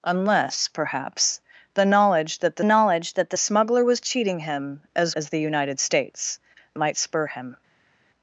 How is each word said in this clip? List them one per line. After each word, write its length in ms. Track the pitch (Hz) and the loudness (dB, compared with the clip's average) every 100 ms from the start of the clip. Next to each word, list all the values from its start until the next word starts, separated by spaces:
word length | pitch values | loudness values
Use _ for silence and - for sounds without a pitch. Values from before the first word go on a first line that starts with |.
Unless, 640 | 170 180 196 196 123 - - | 0 0 2 2 0 -4 -6
perhaps, 680 | - 147 135 135 - - - _ - _ | -4 -4 -4 -8 -2 -2 -2 _ -20 _
the 100 | - | 0
knowledge 540 | 196 202 202 170 156 - | 4 6 6 4 0 -2
that 160 | 175 | -2
the 100 | - | 0
knowledge 500 | 208 220 214 170 170 | 2 4 4 2 -2
that 140 | - 175 | -4 -2
the 100 | 180 | -2
smuggler 460 | - 208 220 247 | 0 2 2 2
was 160 | 240 240 | 2 0
cheating 400 | - 262 208 175 | -2 -2 -2 -2
him 420 | 156 143 139 139 _ - | -4 -6 -6 -10 _ -2
as 200 | 170 | 0
as 160 | 160 147 | -2 -4
the 100 | 160 | -4
United 380 | 156 151 139 135 | -2 -2 -2 -4
States 600 | - 156 - - - - _ - _ 151 | 0 0 -2 -8 -8 -10 _ -20 _ -2
might 180 | 151 - | -2 -2
spur 300 | - 165 | -4 -4
him. 320 | 147 - 127 123 _ _ _ _ _ _ | -4 -8 -14 -16 _ _ _ _ _ _